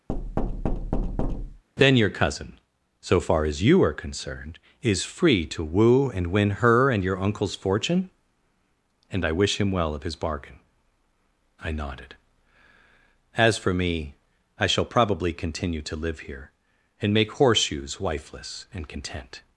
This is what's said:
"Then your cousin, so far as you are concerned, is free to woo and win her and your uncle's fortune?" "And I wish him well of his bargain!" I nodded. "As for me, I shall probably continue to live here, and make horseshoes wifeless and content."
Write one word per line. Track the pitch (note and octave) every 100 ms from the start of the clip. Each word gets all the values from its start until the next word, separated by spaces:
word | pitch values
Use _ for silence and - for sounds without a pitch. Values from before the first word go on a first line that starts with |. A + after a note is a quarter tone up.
| _ - - - - - - - - - - - - - - - _ -
"Then | C#3 C3
your | G2+
cousin, | - D#2+ - - - _ _ _ _
so | - F#2
far | - E2
as | D#2 D2
you | G#2+ F#3
are | F#2+
concerned, | D2+ D2+ C#2 - C2+ C#2+ E2 _ _
is | A#2+ F#2+
free | - - E3+ G2+ D#2
to | -
woo | D#2 F2+ A#2 B2+ C#3
and | F#2 F2
win | G#2 G2+ G2
her | A#2+ A#2 C#3
and | G#2+
your | F#2 F#2+
uncle's | G2 G#2 G2+
fortune?" | - F#2+ G2+ - F3+ F#3 _ _ _ _ _ _ _ _ _ _
"And | G2
I | E2
wish | E2 G2+ -
him | G2+
well | F#2 D#2+
of | D2+
his | E2+ -
bargain!" | E2 D2 - D2 _ _ _ _ _ _ _ _ _ _
I | E2+
nodded. | D2+ C#2+ C2 - - _ _ _ _ _ _ _ _ _ _ _ -
"As | A2+ G#2
for | G2+
me, | F2+ F2+ E2 D2+ - _ _ _ -
I | G2
shall | - F2
probably | B2 A2 F2 F2
continue | E2 E2+ - F#2+ D#2+
to | C#2+
live | D#2 E2 D#2 -
here, | C2+ C#2 _ _ _ _ _
and | G#2
make | G#2+ G#2+
horseshoes | - C#3 G#2+ - D2 C#2 -
wifeless | F#2+ D2+ - - - - -
and | F#2 D2+
content." | D2 - D#2 - - _